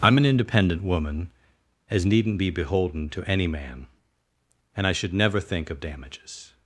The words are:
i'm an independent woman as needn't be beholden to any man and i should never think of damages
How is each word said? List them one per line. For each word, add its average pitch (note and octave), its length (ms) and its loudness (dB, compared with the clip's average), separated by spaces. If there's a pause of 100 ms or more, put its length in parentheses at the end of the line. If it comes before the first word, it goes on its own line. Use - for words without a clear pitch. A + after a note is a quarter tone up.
i'm A#2 140 8
an C#3+ 80 4
independent G#2+ 580 2
woman E2 460 -2 (600)
as F#2+ 160 2
needn't G#2+ 320 2
be F#2+ 100 2
beholden E2 600 -2
to F2+ 160 -8
any F#2+ 200 0
man C#2 400 -6 (880)
and G2 120 0
i F#2 60 2
should F2+ 200 -4
never G2+ 260 2
think E2+ 300 -6
of C#2 100 -10
damages - 760 -16 (120)